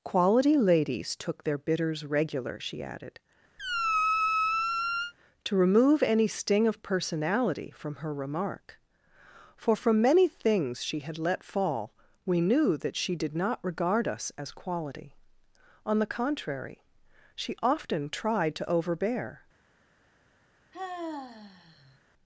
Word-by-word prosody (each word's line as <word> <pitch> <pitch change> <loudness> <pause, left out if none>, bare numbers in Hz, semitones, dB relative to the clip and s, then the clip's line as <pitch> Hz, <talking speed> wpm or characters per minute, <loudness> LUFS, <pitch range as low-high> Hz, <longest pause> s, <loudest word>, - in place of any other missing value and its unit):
"Quality 235 +12 +5
ladies 160 - +2
took 165 - -7
their 150 -2 -1
bitters 160 +1 -1
regular," 150 +1 -2
she - - -7
added, - - -12 2.3
to 200 - 0
remove 230 +12 +6
any 220 0 +4
sting 210 +2 +2
of 215 -1 -2
personality 185 +4 -1
from 150 -1 -10
her 155 +1 -6
remark; 145 +7 -6 0.8
for, 225 -2 +2
from 220 0 +3
many 325 +10 +7
things 190 - -1
she 155 - -3
had 160 +3 -9
let 170 +3 -1
fall, 150 - -3 0.3
we 180 -2 +2
knew 230 - +3
that - - -5
she 180 - -1
did 155 -2 -5
not 185 +2 -2
regard 185 +5 0
us - - -4
as 145 -1 -9
quality. 155 -6 -8 0.7
On 215 0 +1
the 215 - +1
contrary, 270 +7 -5 0.5
she - - -6
often 240 - 0
tried 170 -5 -1
to - - -7
overbear 175 +7 -2
180 Hz, 115 wpm, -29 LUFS, 155-220 Hz, 2.3 s, many